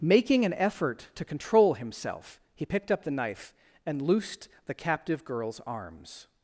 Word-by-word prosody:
Making 230 - +6
an 185 - +1
effort 185 - -1
to - - -7
control 205 +8 +5
himself 115 -3 -9
he - - -6
picked 200 +2 -3
up 200 - +1
the 155 - -4
knife 120 -8 -5 0.3
and 145 -4 -3
loosed 190 +8 0 0.2
the - - -6
captive 160 -1 -2
girl's 115 -3 -5
arms. 90 - -11
160 Hz, 160 wpm, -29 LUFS, 120-200 Hz, 0.3 s, Making